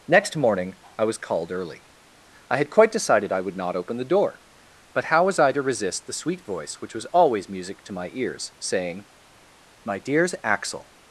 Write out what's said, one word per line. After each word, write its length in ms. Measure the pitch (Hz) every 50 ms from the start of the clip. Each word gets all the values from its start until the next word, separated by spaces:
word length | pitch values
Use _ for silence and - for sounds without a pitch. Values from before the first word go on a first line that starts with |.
| _
Next 280 | - 160 202 202 - -
morning 400 | 160 135 117 101 92 90 92 90 _ - - -
I 80 | - 110
was 120 | 110 110
called 340 | - - - 110 85 85 87
early. 340 | 92 92 92 80 - - _ - _ _ _ _ _ _ _ - - - - -
I 80 | 123
had 120 | 131 147 -
quite 220 | - - 220 220
decided 400 | - 220 - - 123 107 101 90
I 100 | 98 95
would 140 | 92 98 87
not 200 | 95 90 90 87
open 220 | 90 87 - 117
the 80 | 120 127
door. 360 | 131 170 202 180 98 - - - - - - - - - - - _ -
But 120 | 131 -
how 200 | - 160 160 180
was 140 | 196 180 -
I 120 | 151 139 135
to 80 | 143
resist 440 | 135 135 120 104 104 90 - - -
the 80 | - -
sweet 300 | - - 151 185 180 -
voice 380 | - 95 82 76 - - -
which 120 | - 104 -
was 120 | 113 110
always 420 | - - 175 175 143 120 101 90
music 360 | 101 98 92 90 92 95 - -
to 80 | - 101
my 160 | 90 90 90
ears, 400 | - 127 123 92 71 71 - - - _
saying, 480 | - - 117 95 90 87 85 98 104 _ _ _ _ _ - - - - - - - _ _ _ -
"My 140 | 113 101 98
dears 360 | - 127 139 156 175 180 180 - -
Axel?" 480 | 110 104 - - - - - - - - - _ _